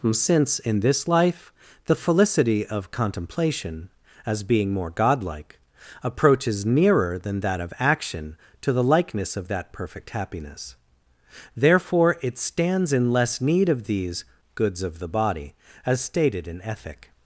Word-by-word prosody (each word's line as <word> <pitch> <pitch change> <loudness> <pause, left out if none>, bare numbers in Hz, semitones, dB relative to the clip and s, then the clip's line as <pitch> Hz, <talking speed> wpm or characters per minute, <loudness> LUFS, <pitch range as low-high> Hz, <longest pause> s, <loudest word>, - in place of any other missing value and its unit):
since, 140 +5 +3
in 110 -5 -1
this 140 - +1
life, 170 0 +2 0.3
the 160 - +3
felicity 170 - +3
of 105 -4 -7
contemplation, 100 - -4 0.4
as 105 -1 -3
being 105 -2 +1
more 90 -4 -4
Godlike, 85 - -1 0.4
approaches 130 -9 +2
nearer 125 - +3
than 100 +2 -5
that 95 -3 -2
of 85 -1 -9
action 105 - -1 0.3
to 140 - 0
the 125 0 +1
likeness 135 - +1
of 95 -3 -7
that 90 -4 -6
perfect - - -12
Happiness, 70 -4 -9 0.8
therefore 170 +4 +4
it 125 -2 -5
stands 175 +5 -1
in 125 -2 +2
less 120 0 +1
need 170 +8 +3
of 125 -9 0
these 95 -4 -4 0.3
goods 100 -4 -2
of 85 -3 -7
the 90 - -8
body 85 -7 -3 0.3
as 125 0 +1
stated 130 - -1
in 85 +1 -11
Ethic. 110 +1 -11
115 Hz, 145 wpm, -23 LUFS, 95-150 Hz, 0.8 s, therefore